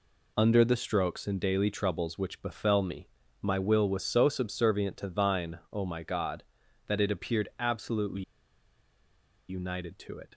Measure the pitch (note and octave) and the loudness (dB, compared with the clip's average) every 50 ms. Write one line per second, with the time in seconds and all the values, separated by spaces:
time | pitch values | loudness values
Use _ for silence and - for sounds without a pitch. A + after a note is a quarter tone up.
0 | _ _ _ _ _ _ _ - A2 A2+ A2+ A#2+ A#2 A#2 B2 A#2 - - - G2+ | _ _ _ _ _ _ _ 2 4 6 8 6 6 6 4 0 0 0 2 2
1 | F#2 F2+ - - - G#2 G2 F#2+ G2+ F#2+ F#2+ F#2+ G2+ G#2 - - - F#2+ E2+ F2 | 2 2 -2 -4 -4 -4 -2 0 0 0 2 2 2 0 0 0 -2 -2 0 0
2 | E2+ E2 - - F#2+ F2+ - _ - F#2 - - - G#2+ G2+ G2+ F#2+ F2+ D2 C#2+ | -4 -4 -2 -4 -4 -6 -6 _ -8 -10 -8 0 2 4 4 4 2 0 -6 -8
3 | - _ _ _ _ _ _ _ - G2+ F#2+ G2 G2 G2 A2 G#2+ G#2 G2 F#2+ F#2 | -12 _ _ _ _ _ _ _ -2 0 0 0 2 4 4 4 4 2 0 -2
4 | - - - A#2+ B2+ D3 - - B2 G#2 - - A#2 A2+ G2+ G#2 G2+ G2 - - | -4 0 2 4 4 4 2 -2 -4 -4 0 0 2 2 2 2 -2 -2 -4 -6
5 | - F#2+ F2 G#2 G2+ G2+ G2 F2+ F2 E2+ E2 - _ _ - G#2 G2 F#2 E2+ E2 | -10 -6 -2 0 2 2 2 0 -2 -6 -8 -12 _ _ -6 -4 -4 -4 -4 -6
6 | E2 - F#2 F2 E2 D#2 D2+ - - _ _ _ _ _ _ _ _ - G#2 G2+ | -6 -4 -4 -4 -2 -4 -6 -8 -14 _ _ _ _ _ _ _ _ -4 0 2
7 | G#2 G2+ G2+ F2+ - - A2+ A2 G#2 - _ - A#2+ A#2+ A#2+ A2 - - A#2 G#2+ | 2 2 0 -4 -2 -2 0 0 0 -2 _ -4 -2 -2 -2 -2 -4 -4 -2 -2
8 | G#2 F#2+ F2+ G2+ - _ _ _ _ _ _ _ _ _ _ _ _ _ _ _ | -2 -2 -4 -6 -8 _ _ _ _ _ _ _ _ _ _ _ _ _ _ _
9 | _ _ _ _ _ _ _ _ _ - F#2+ F#2 F2+ F2+ F2+ F2+ F2 E2+ - - | _ _ _ _ _ _ _ _ _ -8 -6 -4 -4 -4 -4 -4 -6 -8 -12 -12
10 | - - - - - _ - | -14 -12 -12 -12 -12 _ -18